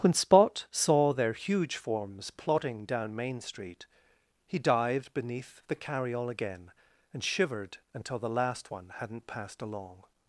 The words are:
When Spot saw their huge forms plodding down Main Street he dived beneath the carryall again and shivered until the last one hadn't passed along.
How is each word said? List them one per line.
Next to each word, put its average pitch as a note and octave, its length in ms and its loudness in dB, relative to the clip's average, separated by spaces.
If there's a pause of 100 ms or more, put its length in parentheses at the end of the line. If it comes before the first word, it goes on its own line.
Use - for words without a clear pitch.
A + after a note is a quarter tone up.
When F3 140 6
Spot - 560 8
saw D3 420 4
their A#2 200 2
huge F#3+ 420 -2
forms G2+ 560 -6
plodding C3+ 540 -2
down A2 300 -4
Main B2 240 -6
Street F#2 460 -12 (600)
he F#3+ 100 -4
dived B2 560 0
beneath B2 540 -6
the D3+ 80 -4
carryall B2 520 -4
again F#2+ 440 -8 (420)
and C3 100 -6
shivered A2+ 540 -2 (160)
until A2+ 240 -6
the A#2 100 -4
last A#2+ 460 -2
one F#2 280 -12
hadn't A2+ 280 -10
passed - 340 -10
along. F#2+ 420 -10 (240)